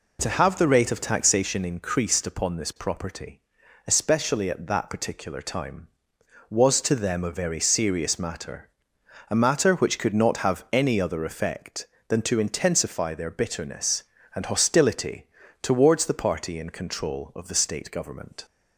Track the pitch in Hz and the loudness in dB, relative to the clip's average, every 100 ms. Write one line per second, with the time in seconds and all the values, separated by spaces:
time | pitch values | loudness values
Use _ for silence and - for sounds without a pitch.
0 | _ - 113 - 185 190 165 131 117 117 | _ -6 -2 4 2 4 6 6 4 -2
1 | - 110 - 98 95 98 90 87 - - | -2 2 4 2 0 -2 -4 -6 -2 -2
2 | 107 - - - 92 82 73 - - 82 | 0 0 -2 -4 -4 -4 -8 -6 -6 -4
3 | 78 - - 71 _ _ _ - - - | -8 -10 -14 -16 _ _ _ -16 0 0
4 | - 156 - 120 95 - - 101 - - | 4 2 2 0 0 -4 -2 -2 -2 -8
5 | - - - 67 - 95 69 71 85 _ | -8 -8 -10 -10 -6 -6 -6 -12 -18 _
6 | _ _ _ - _ 110 131 135 - 135 | _ _ _ -20 _ 4 6 6 2 0
7 | 101 87 87 85 87 80 - - 107 90 | 0 -2 -4 -4 -4 -2 0 2 2 0
8 | 73 - 85 82 - - - _ _ _ | -2 -4 -6 -8 -12 -14 -16 _ _ _
9 | _ - - 110 123 147 196 180 - - | _ -20 -2 2 4 4 2 4 0 0
10 | 113 104 113 - 98 87 - 120 139 107 | 0 4 2 2 -2 -2 0 2 2 2
11 | 87 82 80 - 95 - - - - _ | 0 -2 -6 -4 -4 -4 -12 -14 -14 _
12 | _ 113 - 117 107 - 185 170 - - | _ -2 2 0 0 0 2 2 -2 -4
13 | 82 80 82 - - - 73 - - - | -4 -4 -8 -4 -4 -4 -8 -6 -4 -4
14 | - _ _ - - 104 - 175 135 - | -6 _ _ -10 -4 0 4 4 4 2
15 | - - _ _ - _ - 127 143 165 | -8 -10 _ _ -20 _ 0 6 6 6
16 | - - 107 80 - 82 82 - 87 - | 0 0 0 -2 -6 -8 -8 -8 -8 -4
17 | 82 69 69 - 85 87 - 78 - 85 | -4 -4 -8 -14 -4 -2 -2 -4 -8 -10
18 | 76 67 - - - _ _ | -10 -12 -14 -18 -20 _ _